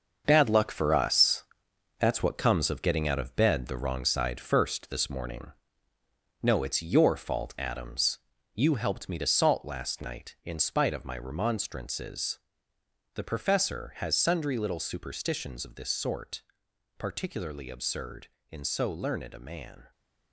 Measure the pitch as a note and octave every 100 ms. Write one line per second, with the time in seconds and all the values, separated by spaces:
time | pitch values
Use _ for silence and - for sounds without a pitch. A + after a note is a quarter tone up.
0 | _ _ - D#3 B2+ G#2+ G#2+ - D2+ D2+
1 | A1 - - - _ _ _ _ _ _
2 | A2+ - F2 - B2 F#2 D2+ D#2+ F2+ D#2
3 | D2+ C2+ C2 - A2 D2 A#1+ B1+ C2+ B1+
4 | B1 - B1 A#1+ - C3+ E2+ - - C2
5 | - C2+ B1 A#1 - - _ _ _ _
6 | _ _ _ _ A#2+ G2 C2+ - E2 B2
7 | C#3+ D2+ - A#1 A1+ - C2 A#1 A#1 A1+
8 | - - _ _ _ - D3 B2+ A2 F#2
9 | - E2 C#2+ - D#3+ B2 C#2+ C2+ - -
10 | A#1+ A#1+ - - - D#2+ - D3 C3+ C#2+
11 | - B1 B1+ D2+ A2+ A2+ - C#2 A#1 -
12 | A1+ G1+ - - _ _ _ _ _ _
13 | _ - - A#2 - G3 - A#1+ A1+ -
14 | E2+ - - F3 D3 B2 G#2 E2+ - F2+
15 | - - - D#3+ - A#1+ B1 - - -
16 | C3 C#2+ - - _ _ _ _ _ _
17 | G#2 - F#3 A2+ E2 D2 B1+ B1+ - D#2
18 | B1 A#1 - _ _ D2+ C#2+ - A#2 E2
19 | B2+ A2 A#1+ A1+ B1+ E3 A1+ G1+ - _
20 | _ _ _